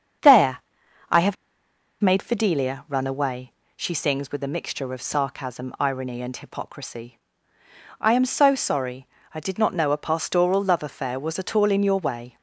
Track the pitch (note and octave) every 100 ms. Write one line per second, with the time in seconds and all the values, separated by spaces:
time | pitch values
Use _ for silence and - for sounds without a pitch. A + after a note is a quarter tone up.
0 | _ _ D4 A#3 C3+ C3 _ _ _ _
1 | _ - F#3 - _ _ _ _ _ _
2 | G3 F#3+ - G#3+ G#3+ D3+ B2+ C3+ - C#3
3 | C3+ C3+ C#3 B2+ B2+ _ _ - - D#3+
4 | D3+ C#3 C#3+ D3 C#3 D#3+ - - C3 B2+
5 | - D3+ C#3 - B2+ B2 B2+ - C#3 C3
6 | C3 A#2+ B2 B2+ - - - - - A#2+
7 | A#2+ _ _ _ _ _ _ - - -
8 | A3 B3 B3+ - C#4 C4+ - D3 B2+ B2+
9 | - _ _ D#3+ F#3 F#3+ A3 F3 D3 D3
10 | - D#3+ - F3+ F3 F#3+ G3 E3+ D3 -
11 | C3 C3 D3+ D#3+ F3+ A3 G#3 G3 G3+ G3
12 | E3 A#2+ A#2+ _